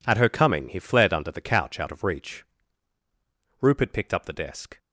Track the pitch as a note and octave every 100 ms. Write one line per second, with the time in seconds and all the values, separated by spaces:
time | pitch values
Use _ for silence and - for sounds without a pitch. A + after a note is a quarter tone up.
0 | - A2 A#2+ - D#3 D#2 B1+ F#2 - B2
1 | G2 D#2+ D2+ - - A2 D2 - D2+ D#2
2 | G2 D2 - - _ _ _ _ _ _
3 | _ _ _ _ _ _ C3 C#3+ A#2+ -
4 | - F2+ - - C#2+ - - - _